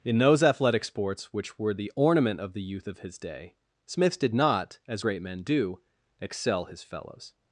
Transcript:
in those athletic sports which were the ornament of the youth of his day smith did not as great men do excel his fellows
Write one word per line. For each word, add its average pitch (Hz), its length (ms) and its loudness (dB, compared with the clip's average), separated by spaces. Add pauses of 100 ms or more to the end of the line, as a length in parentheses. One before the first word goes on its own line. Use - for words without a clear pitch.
in 117 140 2
those 143 240 6
athletic 131 420 4
sports 98 480 -6
which - 280 -8
were 107 160 0
the 104 200 -6
ornament 139 440 4
of 95 140 -8
the 101 80 -6
youth 95 260 -8
of 98 120 -10
his 90 200 -14
day 80 340 -12 (320)
smith 175 320 0
did 113 180 0
not 120 540 0
as 110 160 -8
great 98 240 -2
men 92 220 -10
do 107 380 -2 (380)
excel 95 460 -4
his - 160 -18
fellows - 520 -16 (180)